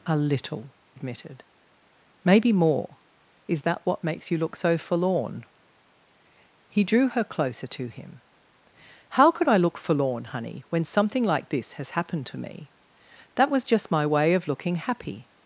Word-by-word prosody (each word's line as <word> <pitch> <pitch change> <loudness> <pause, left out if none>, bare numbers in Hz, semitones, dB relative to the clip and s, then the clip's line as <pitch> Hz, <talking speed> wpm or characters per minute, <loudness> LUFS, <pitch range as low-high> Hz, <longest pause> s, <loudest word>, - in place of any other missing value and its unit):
"A 160 -2 +2
little," 140 -2 -3 0.2
admitted. 130 +2 -12 0.8
"Maybe 220 +6 +6
more. 160 -7 +1 0.5
Is 160 -5 -2
that 170 0 -2
what 180 - -1
makes 160 -1 -5
you 170 - +2
look 160 0 -3
so 170 -2 +1
forlorn?" 175 +2 -2 1.2
He 205 -1 +2
drew 240 +7 +4
her 235 -2 -1
closer 130 - -4
to 125 0 -7
him. 115 - -17 0.9
"How 285 +6 +7
could 335 -2 0
I 220 - +7
look 170 -2 +2
forlorn, 135 -7 -1
Honey, 125 +1 -9
when 165 -1 0
something 210 +8 +1
like 205 - 0
this 135 -7 -4
has 140 -2 -10
happened 170 -5 -4
to - - -10
me? 170 -6 -12 0.6
That 265 +3 +4
was 270 -3 +1
just 230 -6 +1
my 155 -2 +2
way 150 +3 +4
of 180 -1 -1
looking 175 +5 -3
happy." 240 +9 -7
170 Hz, 160 wpm, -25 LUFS, 145-205 Hz, 1.2 s, How